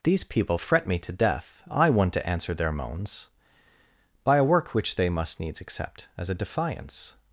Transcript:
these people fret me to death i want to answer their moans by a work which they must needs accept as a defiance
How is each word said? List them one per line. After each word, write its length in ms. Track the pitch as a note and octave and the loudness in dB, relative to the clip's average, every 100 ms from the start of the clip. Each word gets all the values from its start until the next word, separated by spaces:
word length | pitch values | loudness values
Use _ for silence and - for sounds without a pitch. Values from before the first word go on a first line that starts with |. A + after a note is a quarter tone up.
these 200 | - F#3+ | 2 0
people 340 | - A#2 - | 0 -2 0
fret 320 | E2+ - E3 F#2 | -2 2 0 2
me 100 | F2+ | -2
to 120 | - | -4
death 500 | F#2 A2 C2 - - - | 0 2 2 -6 -20 -6
i 200 | C#3 E3 | 2 4
want 240 | A2 F2+ | 6 4
to 140 | - - | 2 -2
answer 260 | F2 - | -2 -2
their 180 | E2 D#2+ | -2 0
moans 560 | D2+ A#1+ D#2+ G2+ - - _ _ _ _ _ _ _ _ _ | -2 -6 -6 -8 -10 -14 _ _ _ _ _ _ _ _ _
by 140 | - C#3+ | 2 4
a 60 | |
work 300 | C#3 E3+ - | 6 4 2
which 220 | A2 - | -2 -2
they 140 | - F2+ | 0 0
must 300 | E2 E2 - | 0 -4 -4
needs 200 | E2 - | -8 -8
accept 480 | - - - - - - | -6 -6 -6 -10 -18 -8
as 120 | F2+ | -6
a 60 | |
defiance 800 | F2+ G2+ - E3 - - - - - _ | -4 -4 -4 -4 -6 -8 -10 -10 -14 _